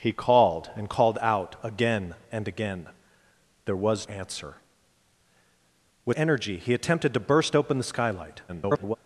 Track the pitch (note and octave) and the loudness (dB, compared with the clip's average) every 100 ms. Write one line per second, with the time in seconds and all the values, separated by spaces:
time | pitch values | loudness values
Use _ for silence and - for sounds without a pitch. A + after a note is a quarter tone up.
0 | A#2 - - B2 G2+ E2 - - G#2+ - | -2 -2 6 8 6 2 -8 -10 -6 2
1 | A2+ G#2+ A2+ G#2 F2 - A2+ G#2 A#2 A2 | 2 4 0 0 -2 -10 -10 -2 0 0
2 | F2+ F2 - A2 G#2 G#2 G#2+ F#2 D2+ - | -4 -12 -10 -8 -8 -6 -6 -6 -12 -20
3 | _ _ _ _ _ _ - F#2+ G#2 G#2+ | _ _ _ _ _ _ -6 0 0 0
4 | - G2+ F#2 - D2 - _ _ _ _ | -4 -12 -12 -12 -14 -18 _ _ _ _
5 | _ _ _ _ _ _ _ _ _ _ | _ _ _ _ _ _ _ _ _ _
6 | A#2+ A#2+ D#3 C#3 G#2 F2+ A#2+ A#2+ - E3 | -2 0 2 2 -2 -6 0 0 2 0
7 | D3+ A#2 G2 D3+ - D3 D3 C3+ A#2+ - | 2 -2 2 2 4 0 2 -2 -2 -2
8 | A#2 F#2 D#2 - - E2+ G2+ F#2+ G2 A2+ | -2 -2 -10 -16 -14 -6 -2 0 -2 -6